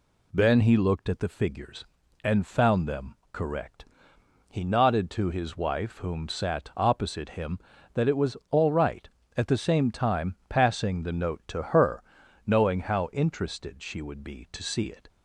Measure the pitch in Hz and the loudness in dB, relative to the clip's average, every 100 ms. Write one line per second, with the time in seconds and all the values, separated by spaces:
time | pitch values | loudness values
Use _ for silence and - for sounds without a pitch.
0 | _ _ _ 92 107 120 110 113 95 95 | _ _ _ 2 6 6 6 6 6 2
1 | - 90 98 - 98 69 - - - _ | -2 -4 -4 -2 -4 -4 -16 -18 -20 _
2 | _ _ 104 107 92 - 120 101 76 69 | _ _ 0 0 0 2 4 4 0 -6
3 | 67 - _ - 78 71 - _ - _ | -8 -16 _ -8 -6 -6 -8 _ -20 _
4 | _ _ _ _ _ - 90 110 131 117 | _ _ _ _ _ -6 -2 4 4 4
5 | 92 - 95 90 82 90 80 71 110 - | -2 -2 -2 -2 -6 -4 -4 -2 -6 -8
6 | 90 82 80 - 92 78 - - 110 120 | -6 -6 -6 -6 -4 -4 -8 0 0 2
7 | 95 - 73 - 78 90 _ - _ - | -4 -8 -10 -10 -8 -8 _ -20 _ -2
8 | 120 139 143 - _ 151 156 160 147 - | 0 2 -2 -2 _ 2 2 2 0 -2
9 | - _ _ - 113 127 - 160 131 - | -18 _ _ -4 0 0 2 2 2 0
10 | 120 87 87 - _ 135 127 - 104 90 | 0 0 -2 -8 _ 2 2 2 -2 -2
11 | 82 85 87 78 - 85 - 165 92 58 | -4 -2 -2 -4 -8 -8 2 4 4 0
12 | _ _ _ _ - 110 104 92 98 104 | _ _ _ _ 2 4 4 0 -2 -2
13 | 87 - 160 - 87 - - 65 - 90 | -2 -2 -2 -2 -6 -6 -12 -14 -12 -10
14 | 73 71 71 67 67 - - - 76 - | -10 -10 -12 -14 -14 -12 -6 -4 -6 -8
15 | - _ | -20 _